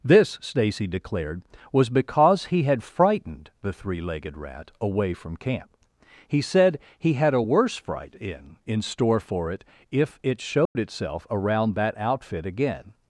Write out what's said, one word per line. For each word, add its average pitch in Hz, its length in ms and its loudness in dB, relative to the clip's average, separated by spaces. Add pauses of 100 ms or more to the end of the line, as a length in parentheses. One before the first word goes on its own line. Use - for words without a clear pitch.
This, 180 380 6
Stacy 107 460 0
declared, 87 560 -6 (280)
was 131 180 4
because 151 560 4
he 175 180 0
had 131 200 0
frightened 170 680 0 (100)
the 98 120 -4
three 92 260 -6
legged 80 380 -8
rat 71 420 -14
away 101 340 0
from 82 220 -10
camp. - 340 -6 (580)
He 147 140 0
said 185 360 4 (200)
he 165 160 2
had 143 200 2
a 123 80 2
worse 143 380 0
fright 71 380 -10
in 80 500 -12
in 110 160 0
store 113 400 0
for 87 300 -4
it 95 120 -10 (260)
if 135 320 -2
it 131 200 -2
showed - 400 -2
itself 85 500 -6
around 107 460 0
that 107 200 -2
outfit 107 500 -4
again. 101 460 -4 (180)